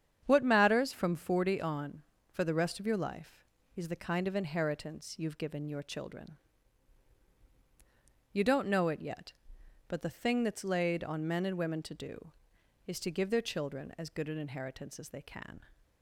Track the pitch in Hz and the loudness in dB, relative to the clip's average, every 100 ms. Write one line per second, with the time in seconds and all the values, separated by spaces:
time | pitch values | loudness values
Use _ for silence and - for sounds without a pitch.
0 | _ _ - 277 254 214 202 226 269 - | _ _ 6 6 8 8 8 8 4 0
1 | 180 170 - 180 180 196 165 147 143 151 | 0 0 2 2 4 2 0 -2 -4 -10
2 | - _ _ - 165 160 170 - 202 208 | -20 _ _ -2 2 2 2 0 0 0
3 | 143 131 160 - _ _ _ - 170 170 | 0 -4 -14 -20 _ _ _ -8 -6 -6
4 | - 175 190 196 175 170 156 147 151 160 | -2 0 2 0 0 0 0 0 -6 -12
5 | - - 160 151 151 147 151 147 143 147 | -12 -6 -6 -4 -6 -4 -6 -6 -6 -8
6 | - - - 151 _ _ _ _ _ - | -8 -12 -16 -18 _ _ _ _ _ -20
7 | _ _ _ _ - _ _ _ - _ | _ _ _ _ -20 _ _ _ -20 _
8 | _ _ _ 196 202 277 196 196 170 151 | _ _ _ 2 4 4 4 4 2 0
9 | 151 - - - - - - - _ 175 | -6 -8 -12 -20 -20 -18 -20 -20 _ -6
10 | 170 - 240 240 233 - 190 180 175 170 | -6 -2 0 2 2 0 0 2 2 0
11 | - 156 156 170 190 180 165 160 - 151 | -2 -2 0 0 0 0 0 -2 -6 -10
12 | 135 - 156 - _ _ _ _ - 175 | -10 -10 -14 -20 _ _ _ _ -10 -6
13 | 185 160 196 233 233 170 143 135 147 - | -4 -2 0 0 0 -4 -4 -6 -10 -10
14 | 160 - 151 156 143 131 131 - 143 - | -8 -6 -4 -4 -6 -6 -8 -8 -12 -12
15 | - - - - - - - - _ _ | -12 -14 -12 -14 -14 -16 -20 -20 _ _